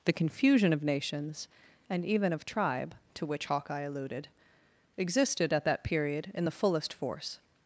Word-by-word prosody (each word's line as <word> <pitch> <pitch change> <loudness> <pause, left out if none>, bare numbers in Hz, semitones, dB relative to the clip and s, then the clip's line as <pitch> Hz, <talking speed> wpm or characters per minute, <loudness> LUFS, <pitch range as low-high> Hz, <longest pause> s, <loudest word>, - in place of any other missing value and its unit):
The 170 - +5
confusion 195 - +5
of 150 -1 -1
nations, 145 +1 -2 0.4
and 180 -2 -2
even 200 -3 +2
of 155 -1 -6
tribe, 185 - -1 0.2
to 165 - -5
which 150 -1 -4
Hawkeye 145 0 -2
alluded, 140 -1 -7 0.7
existed 185 - +2
at 150 -1 +2
that - - +1
period 155 +3 -1
in 175 -3 -1
the 165 - +1
fullest 165 -4 +1
force. - - -6
160 Hz, 155 wpm, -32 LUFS, 145-185 Hz, 0.7 s, The